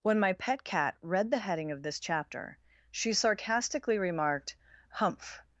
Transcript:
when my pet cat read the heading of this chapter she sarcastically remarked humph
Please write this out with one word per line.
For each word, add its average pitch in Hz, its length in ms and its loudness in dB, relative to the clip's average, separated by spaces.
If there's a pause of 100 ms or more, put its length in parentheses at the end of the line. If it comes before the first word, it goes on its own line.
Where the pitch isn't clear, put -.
when 214 160 4
my 196 140 4
pet 254 300 -2
cat 151 380 0
read 185 280 0
the 262 80 2
heading 165 340 -2
of 139 120 -8
this 151 160 -6
chapter - 580 -6 (320)
she - 240 -2
sarcastically 226 880 0
remarked 156 560 0 (340)
humph - 520 -4 (180)